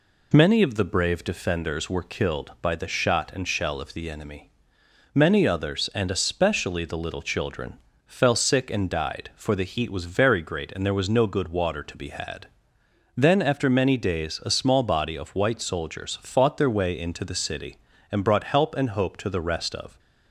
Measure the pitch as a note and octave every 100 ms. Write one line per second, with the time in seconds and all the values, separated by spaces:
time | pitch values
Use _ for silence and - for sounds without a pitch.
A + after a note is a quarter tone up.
0 | _ _ _ D3 E3+ A3+ F3 A2 F2+ F#2+
1 | F2 E2+ - F2+ - E2+ D#2 D2+ - F2+
2 | E2+ - G2 D2 - - F2 E2 F2 -
3 | G2+ E2+ D2+ F2+ F#2 - E2 C#2 D2 E2
4 | E2 D2+ D2 D2 - _ _ _ _ _
5 | _ C#3 D#3 G#3 C3+ E2+ D#2 C#2 - G#2+
6 | F#2 F#2+ - - F#3+ G#3 - F2 E2 E2
7 | E2 C#2+ - F#2+ C#2+ - B1 - _ _
8 | _ - B2+ A#2 - C3+ - G#2 F2+ E2
9 | C#2 - - - - G2 F#2 - A#2 F#2
10 | F2 F#2+ C3+ G2 D#2+ D#2 D2 F#2+ G2 G2
11 | F#2+ A#2 A2 G2 E2+ E2+ E2+ D2 - -
12 | C#2+ - G1+ - - _ _ _ _ _
13 | _ - C#3+ G3 C#3+ C#3 C#3 B2+ C3 C3
14 | G2+ E2 D#2 - G#2+ - C3 C3 A2+ D#2+
15 | D2+ D#2 D2 F#2 G2+ A#2+ - F2+ D#2+ -
16 | - - - - C3+ D3 C#3+ G#2 F2+ E2+
17 | E2+ E2+ F#2+ F2+ - C#2+ C#2 - _ _
18 | _ G#2 G2 G#2 - C#3+ D#3 - C3 G2+
19 | F2 - G2+ F#2 E2 D#2+ - - - _
20 | _ _ _